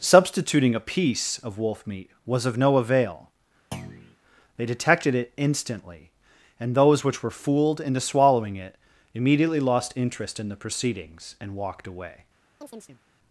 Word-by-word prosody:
Substituting 180 -8 +5
a 115 - -2
piece 175 -6 -1
of 110 -3 -11
wolf 110 -1 -5
meat 95 -3 -12 0.2
was 125 +1 -2
of 125 -2 -3
no 135 +1 +4
avail; 125 -2 0 1.3
they 115 - -6
detected 145 +5 +2
it 120 -1 -2
instantly, 120 - -4 0.5
and 120 +1 -5
those 140 +1 +5
which 135 -2 -2
were 115 - -4
fooled 150 +5 0
into 130 -3 -2
swallowing 125 -6 +3
it 95 0 -15 0.4
immediately 145 +6 +2
lost 125 -2 0
interest 120 -4 -5
in 105 - -8
the 100 - -10
proceedings 100 -7 -7
and 100 -1 -13
walked 100 -2 -9
away. 90 -1 -15
125 Hz, 140 wpm, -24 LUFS, 110-140 Hz, 1.3 s, Substituting